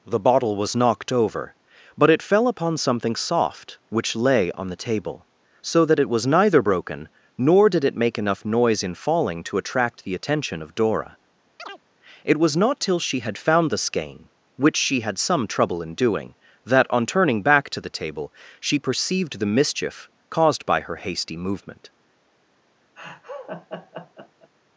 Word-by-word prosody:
The - - -2
bottle 120 -6 +3
was 105 +3 -3
knocked 120 -2 +1
over, 115 -5 -1 0.4
but 150 - +5
it 160 - +5
fell 210 +5 +3
upon 165 -9 -2
something 120 -5 -1
soft - - -2
which 115 +1 -2
lay 125 -5 +2
on 95 - -9
the 90 -1 -10
table, 110 -5 -6 0.3
so 165 0 +3
that 155 -1 +3
it 140 - +2
was 120 +1 -1
neither 185 +9 +5
broken, 80 -6 -3 0.3
nor 185 +11 +6
did 170 -4 0
it 135 - 0
make 115 -1 -1
enough 100 -1 -3
noise 110 -1 +2
in 95 -2 -5
falling 145 - -2
to - - -5
attract 120 -2 -2
the 95 - -5
attention 140 - -4
of 80 +2 -15
Dora. 110 -1 -1 1.1
It 150 - +2
was 165 -1 +2
not 225 +10 +2
till 180 -4 0
she 135 -4 -2
had 110 -4 -7
found 160 -1 +3
the - - -2
skein 70 -4 -5 0.3
(which 155 +4 +3
she 130 -3 +1
had 105 -4 -5
some - - +1
trouble 85 -1 -1
in 80 0 -12
doing), 60 -5 -1 0.3
that 130 +2 +4
on 120 -1 +1
turning 120 - +1
back 145 -1 +5
to - - -6
the - - -12
table - - -8 0.3
she 145 - 0
perceived 155 +7 -2
the 105 -1 -2
mischief 145 +4 -1 0.2
caused 155 -7 +2
by - - +2
her - - -9
hasty 80 - -6
movement. 95 +2 -9
125 Hz, 165 wpm, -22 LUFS, 105-155 Hz, 1.1 s, nor